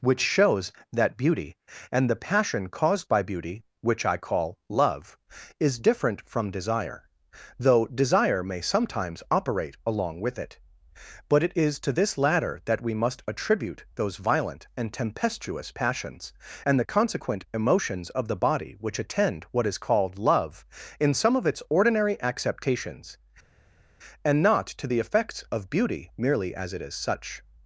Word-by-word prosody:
Which 130 0 +3
shows 190 - +4 0.2
that - - +2
beauty, - - 0 0.4
and 125 0 +3
the 115 - +3
passion 195 - 0
caused 165 - +1
by 105 - +4
beauty, 95 +2 -7 0.2
which - - +1
I - - +2
call - - -3
love, - - +1 0.4
is 140 -5 +2
different 120 - +1
from 115 -4 -2
desire, 105 +3 -4 0.5
though 120 -3 +6
desire 125 -7 +3
may 90 -1 -6
sometimes 95 - -1
operate - - 0
along 95 -7 -2
with 125 +3 -3
it; - - -10 0.7
but 145 +2 +6
it 175 - -1
is 150 -4 +2
to - - -1
this 200 +3 +1
latter 140 +2 +2
that 115 -1 +1
we 115 -2 -2
must 120 +4 -1
attribute 215 0 -1
those 100 -2 -3
violent 95 - 0
and 115 -3 -4
tempestuous 130 - -4
passions, - - -4 0.3
and 140 -2 +4
the 120 - -2
consequent 205 - 0
emotions 110 - +1
of 130 -4 -3
the 110 -5 -2
body - - 0
which - - -5
attend 80 - -1
what 120 -2 +1
is 100 - -1
called 95 -1 +1
love 100 - +1 0.4
in 145 -1 +5
some 225 - +4
of 260 - 0
its - - 0
ordinary 210 -1 +4
acceptations, 125 +1 -3 1.1
and 145 +1 +4
not 220 +2 +5
to 135 - -8
the 120 -2 +1
effects 215 - -1
of 105 -5 -4
beauty 180 - -1
merely 120 -7 0
as 95 -2 -7
it - - -6
is - - -9
such. - - -4
125 Hz, 155 wpm, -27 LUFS, 100-160 Hz, 1.1 s, though